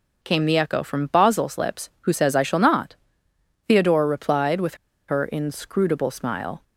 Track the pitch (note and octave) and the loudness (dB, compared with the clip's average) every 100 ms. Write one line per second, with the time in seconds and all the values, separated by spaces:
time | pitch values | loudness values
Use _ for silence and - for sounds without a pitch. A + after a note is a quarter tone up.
0 | _ _ - D#3+ D#3 D#3+ D#3 - D3+ C#3+ | _ _ -2 0 2 0 0 -4 -4 -4
1 | C#3+ E3+ G#3 G#3+ C#3 - - - - _ | 0 4 4 2 -4 -4 -6 -6 -18 _
2 | - E3 D3 C3+ C#3 E3+ B3 G#3+ - - | -4 0 2 2 0 2 2 2 -4 -18
3 | _ _ _ _ _ _ - G#3+ F3+ D#3 | _ _ _ _ _ _ 2 4 4 2
4 | D3+ C#3+ - C#3+ C#3+ F3+ E3+ - _ _ | 2 -2 0 0 0 0 -4 -6 _ _
5 | _ C#3+ - D#3 D3 - - - F#3+ D3+ | _ -4 -2 -4 -6 -8 -6 -2 0 0
6 | C3+ - B2 F#2 F2 E3 _ | -4 -4 -6 -6 -8 -12 _